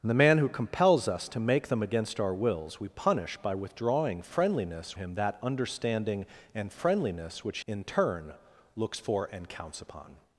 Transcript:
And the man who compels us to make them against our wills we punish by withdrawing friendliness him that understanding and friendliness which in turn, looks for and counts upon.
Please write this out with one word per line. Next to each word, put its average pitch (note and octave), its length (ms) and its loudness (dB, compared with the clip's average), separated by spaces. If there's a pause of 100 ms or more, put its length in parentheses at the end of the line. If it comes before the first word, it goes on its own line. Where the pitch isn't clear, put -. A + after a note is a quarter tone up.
And A2+ 80 0
the A2+ 60 4
man D3+ 240 8
who C#3+ 100 4
compels D#3+ 580 4
us F2+ 220 -2
to - 100 -6
make B2 280 2
them A2+ 160 0
against G#2+ 360 0
our G2 140 2
wills F2+ 460 -2
we G#2 80 -6
punish A2 500 0
by G2+ 160 -2
withdrawing A2 720 -2
friendliness G#2 720 -2
him F2+ 220 -8
that G#2 260 0
understanding A2 840 -2 (280)
and G#2 180 -6
friendliness G#2+ 720 -2
which G#2 220 -6
in G2+ 180 -6
turn, F2 500 -2 (420)
looks A2 240 -4
for G2+ 320 -2
and F#2 180 -12
counts - 320 -12
upon. C#2+ 400 -18 (180)